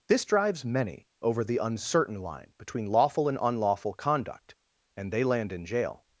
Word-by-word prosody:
This 230 +4 +4
drives 200 -8 +2
many 120 -5 -2
over 115 0 +1
the 120 +2 -1
uncertain 115 - 0
line 95 - -12
between 110 -4 -7
lawful 145 +8 +4
and 135 - -2
unlawful 105 -4 +1
conduct 145 +4 -2 0.4
and 100 0 -7
they 115 - +2
land 120 -6 +1
in 90 -2 -8
jail. 120 +8 -3
115 Hz, 165 wpm, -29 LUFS, 105-140 Hz, 0.4 s, This